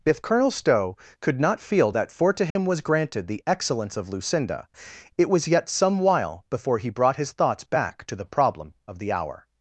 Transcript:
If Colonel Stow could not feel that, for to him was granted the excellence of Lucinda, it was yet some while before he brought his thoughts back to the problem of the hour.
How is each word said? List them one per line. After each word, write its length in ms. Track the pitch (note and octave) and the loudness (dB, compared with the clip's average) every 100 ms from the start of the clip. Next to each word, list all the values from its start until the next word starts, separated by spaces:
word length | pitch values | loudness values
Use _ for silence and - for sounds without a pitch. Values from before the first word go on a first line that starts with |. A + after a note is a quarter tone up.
If 160 | - D3+ | 2 0
Colonel 300 | - A#3 C4 | 0 2 2
Stow 480 | - - A2+ F#2+ F#2+ - _ | 0 2 2 2 -6 -20 _
could 200 | - C3 | -2 2
not 200 | D#3 A3 | 0 0
feel 320 | - G3 A2+ | 0 2 2
that, 200 | G#2+ G2+ | 2 -4
for 220 | - F3 | 0 0
to 140 | G3 F3+ | 2 -2
him 200 | G3 F#3 | -2 -2
was 140 | E3+ | -2
granted 480 | - D#3 D#3 A2 F2 | 0 0 0 -4 -6
the 160 | G#2+ - | -6 -2
excellence 520 | F#3 - A#2+ G#2 - | -2 -2 -4 -4 -8
of 100 | F#2 | -6
Lucinda, 640 | F#2+ - E3 A2 D#2+ - - - - - - | -8 -4 -4 -2 -6 -10 -20 -20 -20 -10 0
it 120 | D#3+ | 2
was 200 | F3+ D3+ | 2 4
yet 180 | E3 - | 2 2
some 320 | - F#3+ G3 | 0 2 2
while 460 | F#3+ E3+ F2 E2 _ | 2 2 -2 -8 _
before 280 | C3 - A#2 | -6 -2 -2
he 120 | A#2 | -2
brought 280 | A2 B2+ | 2 0
his 160 | C#3 C#3+ | 2 -6
thoughts 320 | - D#3 G#2+ | 0 0 0
back 420 | - D#3+ G2 - | -2 -2 -2 -8
to 100 | - | -14
the 140 | F#2+ F#2+ | -12 -6
problem 460 | - B2+ F2 D#2 _ - | 0 0 0 -16 _ -18
of 120 | F#2 | -8
the 120 | G2+ | -4
hour. 360 | F#2 D#2 - _ _ | -4 -4 -10 _ _